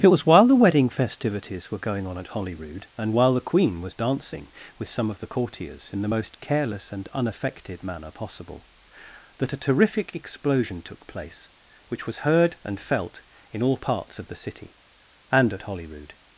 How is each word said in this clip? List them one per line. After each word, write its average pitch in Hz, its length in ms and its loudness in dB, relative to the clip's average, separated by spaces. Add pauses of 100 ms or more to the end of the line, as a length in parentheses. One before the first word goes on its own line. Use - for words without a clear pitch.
It 196 100 10
was 180 160 6
while 180 220 10
the 269 80 8
wedding 160 320 6
festivities 104 840 -2
were 101 60 -6
going 98 280 -4
on 90 100 -6
at 92 120 -10
Holyrood 87 580 -8 (100)
and 110 160 -2
while 127 200 6
the 127 80 2
Queen 113 400 2
was 92 120 -8
dancing 139 560 -4 (280)
with - 100 -6
some 107 240 -2
of 98 80 -10
the - 80 -10
courtiers 87 680 -6
in 98 120 -4
the 107 120 0
most 113 280 -4
careless 135 520 -4
and 95 220 -10
unaffected 117 720 -6
manner 80 260 -8
possible, 80 560 -12 (720)
that - 140 -2
a 135 60 -6
terrific 180 580 2
explosion 127 680 -2
took - 240 -20
place - 440 -14 (400)
which - 180 -6
was 113 100 -8
heard 170 460 4
and 101 160 -4
felt 101 420 -4 (300)
in 110 100 -4
all 127 140 2
parts - 420 -4
of - 80 -12
the - 100 -12
city - 380 -12 (560)
and 127 240 4
at 92 80 -10
Holyrood. 78 520 -10 (240)